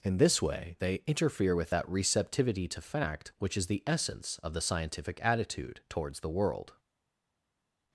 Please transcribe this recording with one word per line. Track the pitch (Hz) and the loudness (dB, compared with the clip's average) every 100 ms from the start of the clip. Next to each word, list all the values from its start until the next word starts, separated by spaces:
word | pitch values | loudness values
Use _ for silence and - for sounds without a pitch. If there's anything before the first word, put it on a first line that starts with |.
In | 98 92 | 0 4
this | 165 - | 6 6
way | 78 - 80 85 | 0 -2 -8 -4
they | 92 95 | -2 0
interfere | - 151 156 - 95 | -2 0 0 2 2
with | 85 80 | 2 2
that | 85 76 | 0 0
receptivity | 95 95 110 95 - 123 95 87 | 0 2 2 0 2 2 0 -4
to | - | -6
fact | - 147 80 76 - _ | -6 -2 -2 -4 -12 _
which | 98 - | -2 -2
is | 87 | 0
the | 104 | -2
essence | - 160 - 98 - - | 0 0 -2 -6 -10 -8
of | 82 | -4
the | 80 | -2
scientific | - 85 80 - 76 85 | 0 0 -2 -4 -8 -2
attitude | 113 117 - - 65 - _ | 2 2 0 -4 -8 -10 _
towards | 87 73 71 | -4 -4 -4
the | 80 | -2
world. | 85 98 52 50 _ _ _ _ _ _ _ _ _ _ _ _ | 2 2 0 -8 _ _ _ _ _ _ _ _ _ _ _ _